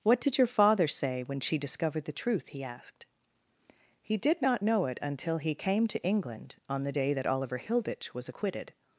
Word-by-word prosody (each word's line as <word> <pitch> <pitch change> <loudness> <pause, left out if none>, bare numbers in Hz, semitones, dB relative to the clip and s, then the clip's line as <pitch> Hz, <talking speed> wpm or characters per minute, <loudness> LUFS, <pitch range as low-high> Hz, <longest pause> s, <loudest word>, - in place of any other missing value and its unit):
"What 235 +4 +5
did 280 - +3
your 255 -2 +6
father 210 -6 +5
say 130 -3 +1
when 140 +2 -5
she 155 +4 +1
discovered 150 +2 0
the - - -5
truth?" 220 +5 -2
he 135 -1 -9
asked. 120 -2 -10 1.0
"He 215 - -2
did 310 - +2
not 245 -5 +2
know 215 -2 +2
it 130 -1 -4
until 145 +3 -2
he 155 -1 -2
came 200 +7 +1
to - - -3
England 180 - -3
on 135 0 -2
the 140 0 -3
day 140 0 0
that 135 -2 -3
Oliver 130 -1 -1
Hilditch 230 - -3
was 125 0 -2
acquitted. 200 -2 -5
155 Hz, 200 wpm, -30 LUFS, 135-215 Hz, 1.0 s, your